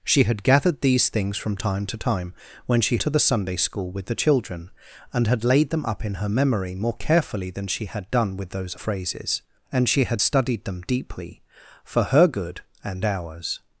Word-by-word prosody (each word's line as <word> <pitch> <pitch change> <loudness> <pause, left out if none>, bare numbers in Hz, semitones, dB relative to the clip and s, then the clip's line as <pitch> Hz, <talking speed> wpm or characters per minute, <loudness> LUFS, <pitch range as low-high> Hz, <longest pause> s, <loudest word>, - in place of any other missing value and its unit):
She 135 - +5
had 115 -4 -2
gathered 140 - +4
these 130 -2 +4
things 100 -2 -2
from 105 -2 -3
time 100 0 -2
to 110 - -5
time 95 -7 -2 0.3
when 120 -1 +3
she 115 +2 +3
to 150 - 0
the 150 0 +3
Sunday 95 -8 +2
school 90 +2 0
with 95 0 -8
the 115 - -2
children, 100 - 0 0.4
and 120 -2 +1
had 120 0 +1
laid 135 +4 +4
them 160 -2 -2
up 110 -1 -4
in 100 -2 -3
her 105 +1 -4
memory 105 -6 0
more 115 +4 -3
carefully 115 - 0
than 100 +1 -7
she 110 +3 -2
had 100 -1 -8
done 115 -6 +1
with 95 -2 -8
those 95 -2 -6
phrases; 95 -5 -3 0.3
and 125 -2 +2
she 130 +3 +4
had 115 -3 0
studied 125 -4 +2
them 90 -2 -6
deeply, 125 0 -5 0.4
for - - 0
her 160 +7 +7
good 95 - -6 0.2
and 95 +1 -5
ours. 85 -5 -4
105 Hz, 200 wpm, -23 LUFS, 95-125 Hz, 0.4 s, her